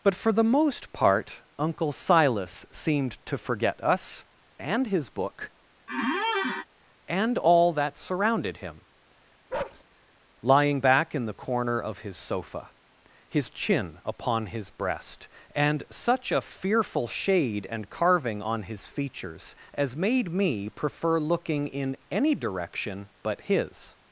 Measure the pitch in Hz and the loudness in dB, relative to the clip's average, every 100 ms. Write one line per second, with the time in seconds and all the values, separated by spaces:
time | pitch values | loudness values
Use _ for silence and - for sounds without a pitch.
0 | 202 185 226 208 226 269 311 - - - | 2 2 2 4 4 4 2 0 -12 4
1 | 104 101 - - _ - 156 156 156 139 | 6 6 2 -16 _ -4 -4 0 -2 -2
2 | - 170 147 110 90 - - - - 147 | 6 6 8 2 -4 -8 -12 -4 0 0
3 | 131 - - 131 - 113 107 - 120 185 | 0 -4 -6 -6 -2 0 0 2 0 0
4 | - - - _ _ - 110 220 240 190 | -2 -14 -18 _ _ -12 -4 -2 0 -2
5 | 135 - 95 - - _ _ _ - 254 | -2 -4 -6 -6 -14 _ _ _ -8 -2
6 | 247 359 453 403 262 - - _ _ _ | -2 0 0 -2 -2 -6 -10 _ _ _
7 | - 170 226 240 160 175 175 151 143 - | -4 -2 0 2 4 6 4 2 -2 -4
8 | - 185 208 226 104 82 90 80 _ _ | -6 0 0 0 -2 -6 -10 -12 _ _
9 | _ _ _ _ _ 508 554 - _ _ | _ _ _ _ _ -6 -6 -10 _ _
10 | _ _ _ _ 117 139 147 143 131 135 | _ _ _ _ 4 6 4 2 4 4
11 | 165 147 113 - - 123 120 120 101 104 | 2 -4 -4 -6 -4 -2 0 -2 -4 -8
12 | 104 92 - 95 85 85 - _ _ _ | -10 -10 -4 -4 -4 -12 -12 _ _ _
13 | _ - _ 151 131 - - 160 90 76 | _ -20 _ -2 -2 -6 0 0 0 -6
14 | - - - 113 104 110 101 - 95 78 | -8 -4 0 0 -2 -8 -10 -4 -2 -2
15 | - - - - - 143 147 151 - - | -6 -12 -18 -20 -8 0 2 0 -4 -4
16 | - 254 - 143 - - 190 220 - 147 | 0 0 0 -2 -2 -6 0 0 0 -2
17 | 117 - - 190 131 104 101 110 104 - | -4 -2 2 2 2 0 -4 -8 -8 0
18 | 175 180 127 104 104 113 95 107 - - | 4 4 2 -2 -2 -2 -4 -10 -8 -6
19 | 143 - 90 80 - - - - 139 131 | -6 -6 -10 -10 -14 -18 -10 -4 -2 0
20 | 196 262 185 175 196 107 104 - 151 - | 0 0 0 0 0 0 -4 -4 -4 0
21 | 170 165 151 165 - 147 143 143 135 135 | 0 2 2 -2 0 -2 -2 -4 -4 -6
22 | _ 185 302 214 117 92 85 - 110 95 | _ 0 0 0 -2 -2 -4 -6 -6 -8
23 | 101 _ 110 101 - 190 85 - - - | -10 _ -4 -4 0 0 0 -8 -16 -18
24 | _ | _